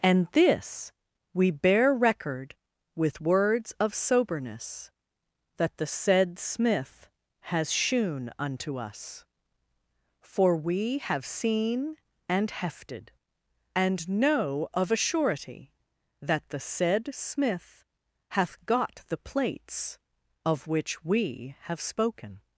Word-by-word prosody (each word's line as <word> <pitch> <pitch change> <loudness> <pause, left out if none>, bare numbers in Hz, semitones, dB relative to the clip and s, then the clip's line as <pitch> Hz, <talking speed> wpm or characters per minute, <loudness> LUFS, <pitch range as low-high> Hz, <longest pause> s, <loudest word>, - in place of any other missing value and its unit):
And 185 -1 +6
this 330 +4 +4 0.4
we 185 0 +4
bear 195 - +5
record 155 - 0 0.4
with 160 -1 -1
words 200 +7 +3
of 215 0 +1
soberness, 160 - -1 0.7
that 165 -1 -1
the 155 - -3
said 185 +2 +3
Smith 215 - -1 0.3
has 160 -3 -1
shewn 165 - +1
unto 145 0 -5
us, 105 -4 -10 1.0
for 185 -2 +3
we 190 - -1
have 140 - -3
seen 230 +7 -1 0.3
and 195 +4 +2
hefted, 175 -7 -8 0.6
and 185 -2 +1
know 195 - +1
of 185 +2 0
a 225 - +4
surety 310 +4 -1 0.5
that 160 -3 0
the 145 - -6
said 205 - 0
Smith 250 -10 -3 0.5
hath 190 -4 0
got 245 +2 0
the - - -2
plates 275 -1 -3 0.5
of 160 -2 0
which 160 0 -2
we 155 - -1
have 170 -2 -6
spoken. 170 - -3
185 Hz, 110 wpm, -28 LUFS, 155-225 Hz, 1.0 s, And